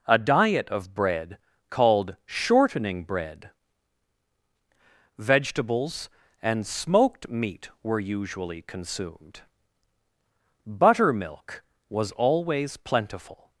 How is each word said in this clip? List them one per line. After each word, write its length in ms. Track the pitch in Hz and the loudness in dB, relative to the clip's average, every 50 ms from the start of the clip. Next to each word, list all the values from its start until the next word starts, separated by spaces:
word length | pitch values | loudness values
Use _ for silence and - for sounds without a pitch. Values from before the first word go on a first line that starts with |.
| _ | _
A 100 | - 113 | 2 2
diet 520 | 113 110 123 139 165 214 220 202 135 107 - | 2 4 2 4 4 4 4 2 -2 -2 -4
of 240 | - 104 92 92 95 | -6 -6 -6 -8 -4
bread 440 | 107 101 95 87 80 82 85 95 - _ _ _ _ _ _ | -2 0 0 0 -2 -6 -10 -16 -20 _ _ _ _ _ _
called 460 | - - 123 117 107 101 98 92 - _ _ | 0 4 6 6 6 4 2 -2 -10 _ _
"shortening 760 | - - - - - 233 262 277 247 - 147 110 101 92 90 82 | -12 -10 -8 0 4 4 4 4 4 0 -4 -4 -4 -6 -6 -6
bread," 480 | 85 98 90 82 78 78 - - - _ _ _ _ _ _ _ _ _ _ _ _ _ _ _ _ _ _ _ _ _ _ _ _ _ _ _ _ _ _ _ _ _ | -4 -4 -4 -4 -6 -12 -16 -20 -20 _ _ _ _ _ _ _ _ _ _ _ _ _ _ _ _ _ _ _ _ _ _ _ _ _ _ _ _ _ _ _ _ _
vegetables 920 | - 107 117 135 139 139 - - - 123 110 117 120 135 165 - - - - _ _ _ _ _ _ | -8 2 4 4 4 2 0 -4 -4 -2 0 -2 -2 -2 -4 -8 -10 -14 -14 _ _ _ _ _ _
and 240 | - 110 113 110 101 | -2 0 0 0 -2
smoked 640 | - - - - 165 180 208 262 254 - _ - - | -6 -8 -8 -4 2 4 4 4 4 0 _ -14 -8
meat 400 | 120 113 117 104 87 - - - _ _ - | -4 -4 -4 -4 -6 -10 -18 -20 _ _ -4
were 160 | 110 113 107 | -2 -2 -2
usually 600 | 98 98 104 101 101 92 - 98 92 85 85 82 | -2 -2 -4 -4 -4 -6 -6 -8 -8 -8 -8 -10
consumed. 800 | - - - 95 87 - - - 95 85 82 - 78 80 - - _ _ _ _ _ _ _ _ _ _ _ _ _ _ _ _ _ _ _ _ _ _ _ _ _ | -12 -12 -12 -10 -10 -10 -8 -8 -8 -8 -10 -16 -20 -20 -20 -20 _ _ _ _ _ _ _ _ _ _ _ _ _ _ _ _ _ _ _ _ _ _ _ _ _
Buttermilk 1000 | 110 104 101 175 208 233 233 226 165 123 104 92 80 76 - _ - - - _ _ _ _ _ _ | -16 0 6 6 6 6 6 2 2 2 0 -4 -6 -10 -14 _ -16 -16 -16 _ _ _ _ _ _
was 220 | - 107 110 101 - | -2 -2 -2 -2 -2
always 640 | - 120 127 156 170 175 170 151 143 143 139 - | 2 2 2 4 2 0 -2 -2 -2 -4 -6 -8
plentiful. 720 | - _ - 131 117 104 95 - 92 - - - _ _ _ _ _ | -14 _ 0 0 0 0 -2 -10 -14 -14 -18 -20 _ _ _ _ _